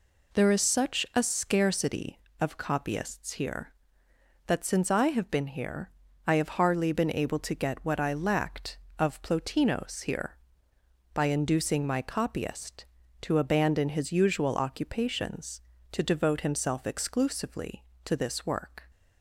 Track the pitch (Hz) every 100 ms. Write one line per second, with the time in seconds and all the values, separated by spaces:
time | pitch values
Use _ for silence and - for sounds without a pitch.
0 | _ _ _ - 202 202 - - - -
1 | - - 240 - - 196 196 185 - -
2 | - - _ - 160 - - 143 - 110
3 | - - - - 143 - - _ _ _
4 | _ _ _ _ - 170 - 190 180 202
5 | 285 262 190 143 139 135 - - - -
6 | - - - 156 151 - 180 175 165 160
7 | 160 - 147 151 - 156 139 127 160 151
8 | 147 147 190 190 - - - - - -
9 | 156 - - 165 - - 262 139 - -
10 | - - - - _ _ _ _ _ _
11 | _ - 147 143 147 160 - 147 143 131
12 | - - 240 147 - - - - - _
13 | - - - 156 139 151 156 151 147 151
14 | 143 170 196 175 143 - 135 - 143 -
15 | 240 - - - - - - - - -
16 | 165 160 156 151 151 147 - 127 110 -
17 | - 247 269 - - - - - - -
18 | - 139 123 - - 131 - - - _
19 | _ _